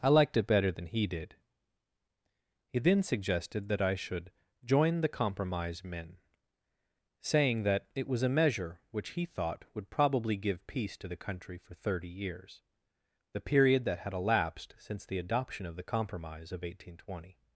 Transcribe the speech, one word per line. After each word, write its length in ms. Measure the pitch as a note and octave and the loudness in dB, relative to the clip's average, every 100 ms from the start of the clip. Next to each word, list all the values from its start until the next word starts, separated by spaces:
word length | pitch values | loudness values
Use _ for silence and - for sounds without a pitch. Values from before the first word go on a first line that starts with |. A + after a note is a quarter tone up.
I 60 | C3 | 8
liked 260 | D#3 D3 | 6 6
it 120 | A#2+ G#2 | 2 4
better 240 | G#2 F#2+ | 4 4
than 160 | E2+ F2 | -2 -4
he 180 | A2+ | -2
did. 300 | G2+ E2+ D#2+ - _ _ _ _ _ _ _ _ _ _ _ _ _ | 0 -2 -8 -16 _ _ _ _ _ _ _ _ _ _ _ _ _
He 100 | B2+ | 2
then 240 | C3 G3 | 4 4
suggested 680 | F#3 A2+ G2 F2 - G#2+ G2+ | 2 -2 0 0 0 -6 -2
that 120 | G2+ | 2
I 100 | F#2+ | 2
should 380 | F#2+ - F2+ F2+ _ _ _ | 0 -2 -6 -6 _ _ _
"join 380 | A#2 C3+ D#3+ E3+ | 2 4 4 2
the 140 | D#3 | -2
compromise 680 | - A2 F#2+ F#2 F2+ E2+ E2+ | 0 -2 0 -2 -2 -2 -6
men," 340 | F#2 E2+ E2+ - _ _ _ _ _ _ _ _ _ _ | -8 -8 -10 -18 _ _ _ _ _ _ _ _ _ _
saying 440 | - D3+ C#3 A2+ | 0 2 4 2
that 280 | G2+ G2 _ | 2 2 _
it 140 | - C3+ | -6 -2
was 160 | A#2+ | 0
a 160 | B2+ C#3 | 2 4
measure 400 | D#3+ A2+ E2+ F2+ _ | 4 2 -6 -8 _
which 200 | G#2+ - | -8 -6
he 160 | - F3 | -6 -6
thought 380 | - E2 E2 - | -2 -4 -4 -8
would 160 | A2 G2+ | -10 -6
probably 460 | - C#3+ C3+ A2 G2+ | 0 2 2 0 0
give 300 | G2+ F2+ - | 0 -2 -4
peace 300 | - G2+ - | -6 -6 -6
to 100 | F#2 | -10
the 160 | F2 | -8
country 360 | - F#2 - F2+ | -8 -8 -10 -14
for 160 | _ | _
thirty 340 | F2+ A2 F#2 F2 | -6 -2 -2 -4
years 540 | F2+ G2 F2 - - _ _ _ _ _ _ _ | -6 -6 -6 -14 -20 _ _ _ _ _ _ _
the 80 | G2+ | -8
period 440 | - D3 C3+ C3 | 2 4 6 4
that 140 | A2+ F2 | 0 -4
had 140 | - | -4
elapsed 600 | F#2+ F#2+ A2+ E2 - - - | -2 2 2 2 -4 -18 -20
since 260 | - G#2 | -10 -10
the 140 | - F#2+ | -4 -6
adoption 480 | F2 A#2 C3 - F2 | -2 -2 -2 -8 -8
of 80 | |
the 140 | E2 - | -8 -4
compromise 640 | A2+ G#2 F2+ D#2+ D#2 E2 | -4 -2 -6 -8 -8 -8
of 120 | F2+ | -8
eighteen 340 | F2 F2 F2+ E2+ | -8 -10 -16 -16
twenty. 400 | - F2+ F2 _ _ | -10 -10 -10 _ _